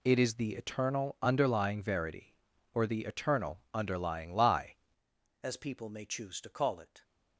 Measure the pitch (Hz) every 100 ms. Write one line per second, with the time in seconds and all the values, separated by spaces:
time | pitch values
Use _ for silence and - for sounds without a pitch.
0 | 131 127 123 113 113 104 - - 131 139
1 | 139 - - 131 139 110 101 104 101 92
2 | 80 - - _ _ _ _ 117 110 110
3 | - - - 139 80 85 _ 110 101 90
4 | 87 82 80 95 120 80 - - _ _
5 | _ _ _ _ 131 - 143 127 110 107
6 | 104 - 101 90 - - 139 90 82 -
7 | _ _ _